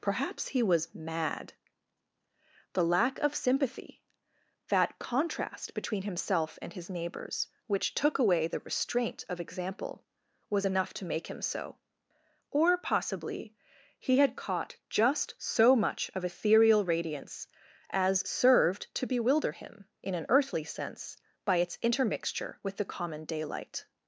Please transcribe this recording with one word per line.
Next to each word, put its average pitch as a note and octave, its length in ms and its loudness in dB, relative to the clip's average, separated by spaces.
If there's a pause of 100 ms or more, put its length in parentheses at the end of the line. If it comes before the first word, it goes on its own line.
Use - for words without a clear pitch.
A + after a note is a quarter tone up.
Perhaps G#3+ 480 -2
he B3 140 0
was F3 320 2
mad. D#3+ 580 -4 (1200)
The F#3 100 4
lack F3 360 2
of C#4+ 160 0
sympathy, - 640 -2 (680)
that F#3 280 2
contrast - 760 -4
between G3+ 300 -4
himself F3 580 -2
and E3+ 120 -10
his F3 160 -8
neighbors - 580 -6 (200)
which G3 260 0
took - 260 2
away F3+ 280 4
the E3 120 -2
restraint - 680 -4
of E3+ 100 -4
example, F3+ 640 -6 (460)
was G3 160 0
enough F#3+ 280 0
to - 120 -8
make E3 240 -4
him - 120 -8
so. - 360 -6 (760)
Or E4 260 4
possibly F3+ 760 -4 (480)
he B3+ 160 4
had C#4 200 4
caught - 400 -4 (120)
just - 480 0
so A#3+ 380 4
much F3+ 400 0
of F3+ 100 -4
ethereal G#3+ 600 4
radiance E3 640 -4 (440)
as F#3+ 360 2
served G3+ 680 4
to - 100 -2
bewilder A#3+ 460 2
him, - 360 -16 (140)
in F#3 140 -4
an E3 140 -4
earthly B3+ 340 2
sense, - 540 -10 (280)
by F#3 120 4
its F3 260 0
intermixture A3+ 800 -2
with F#3+ 140 -4
the G3 80 -2
common D#3+ 400 -6
daylight. D3+ 600 -6 (220)